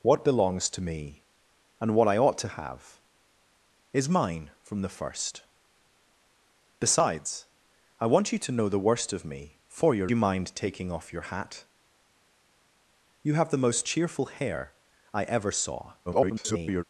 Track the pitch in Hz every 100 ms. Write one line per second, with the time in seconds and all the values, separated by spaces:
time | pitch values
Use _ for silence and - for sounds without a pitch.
0 | 113 151 147 123 95 92 - - 90 80
1 | 73 69 _ _ _ _ _ _ 110 110
2 | 110 101 139 - 107 - 73 64 - -
3 | _ _ _ _ _ _ _ _ _ 135
4 | 135 180 110 82 73 _ - 104 95 -
5 | 67 - - - _ _ _ _ _ _
6 | _ _ _ _ _ _ _ _ 117 -
7 | 156 78 - - - _ _ _ _ _
8 | 113 156 208 - - 120 104 98 98 117
9 | - 92 80 69 71 _ _ - 165 113
10 | 95 117 101 95 87 - 101 - 92 82
11 | - 85 - 92 - - - _ _ _
12 | _ _ _ _ _ _ _ _ _ _
13 | _ _ 147 151 156 143 127 117 - 160
14 | 165 - 131 - 127 76 65 _ _ _
15 | _ 104 - 117 101 - - 65 - -
16 | 87 92 95 110 - 98 82 90